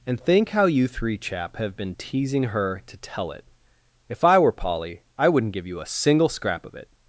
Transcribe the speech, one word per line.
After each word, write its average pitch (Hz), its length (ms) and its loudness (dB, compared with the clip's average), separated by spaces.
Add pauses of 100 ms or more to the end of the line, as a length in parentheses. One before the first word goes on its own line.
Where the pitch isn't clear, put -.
And 123 140 -2
think 196 300 2
how 208 160 2
you 135 220 2
three 113 300 -4
chap 87 400 -8
have 104 180 -6
been 95 200 -6
teasing 135 500 -2
her 98 420 -2
to - 120 -20
tell 87 340 -8
it! - 140 -16 (640)
If - 140 -2
I 180 160 8
were 135 120 6
Polly, 85 500 -6 (160)
I 151 120 4
wouldn't 113 240 2
give 90 140 -6
you 87 120 -8
a 78 60 -10
single 151 440 2
scrap - 360 -4
of - 100 -18
it." - 140 -16 (180)